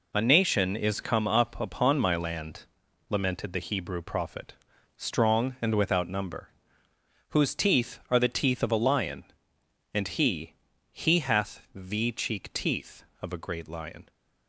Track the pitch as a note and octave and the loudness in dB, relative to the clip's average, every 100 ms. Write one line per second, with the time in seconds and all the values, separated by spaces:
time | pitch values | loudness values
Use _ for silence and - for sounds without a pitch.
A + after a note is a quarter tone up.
0 | _ G#2+ A2 D#3+ F#3+ - F#2 G2 G#2 G#2 | _ 0 6 4 4 2 0 0 -2 -2
1 | - A2+ G#2 A2+ A#2 - A2 - B2+ D3+ | 0 0 2 2 2 -2 -8 0 2 4
2 | G2 E2+ E2+ E2 D#2 - - _ _ _ | 2 0 -2 -4 -8 -12 -20 _ _ _
3 | _ G#2 F#2+ F2+ G2 F2+ - G2 F2 F2+ | _ 0 0 -2 -4 -6 -4 -6 -4 -6
4 | - F#2+ E2+ - - - _ _ _ _ | -4 -4 -4 -8 -14 -20 _ _ _ _
5 | - - A2+ A2 B2+ B2+ A2+ G#2+ G2+ F#2 | -4 2 4 4 0 -2 0 2 4 2
6 | F2 F#2+ G2 - - _ _ _ _ _ | 0 -4 -4 -8 -12 _ _ _ _ _
7 | _ _ _ D3+ C#3+ - G3+ C#3 A#2+ - | _ _ _ 0 0 0 2 2 0 -10
8 | _ B2 A#2+ - C3 B2+ A2+ A2 A#2+ C#3 | _ 2 2 2 0 0 0 2 2 2
9 | E2 C#2 - _ _ _ _ _ _ G#2 | 0 -6 -12 _ _ _ _ _ _ -4
10 | G2 - C#3 E2 D#2 _ _ _ _ - | -2 0 0 0 -8 _ _ _ _ -4
11 | - E3+ C3+ G#2+ G#2 - _ F#2+ F#2 G#2+ | 0 0 4 2 2 -10 _ -14 -6 -2
12 | A#2 - - G#2+ - - E3+ F#2 - - | -2 -4 -6 -6 -6 -6 -4 -4 -8 -20
13 | - _ F2+ F2 - E2 D#2 E2 D#2+ - | -20 _ -8 -6 -6 -8 -6 -8 -10 -12
14 | - _ _ _ | -20 _ _ _